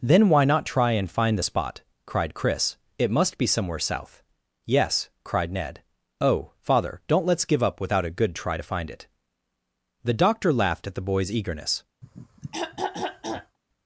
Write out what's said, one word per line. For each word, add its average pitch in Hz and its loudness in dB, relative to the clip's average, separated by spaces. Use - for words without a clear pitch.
"Then 185 6
why 143 6
not 147 2
try 120 2
and 98 0
find 113 0
the 87 0
spot?" - -4
cried 85 -2
Chris. - -2
"It 120 2
must 143 0
be 123 0
somewhere 87 -2
south." - -8
"Yes," - 0
cried 87 -2
Ned. 87 -8
"Oh, 107 0
father, 117 0
don't 160 2
let's 175 0
give 127 2
up 98 -2
without 95 0
a 85 -6
good 95 0
try 82 -4
to 82 -8
find 85 -6
it." - -18
The 120 0
doctor 180 2
laughed 98 0
at 95 -8
the 95 -6
boy's 95 0
eagerness. 92 -4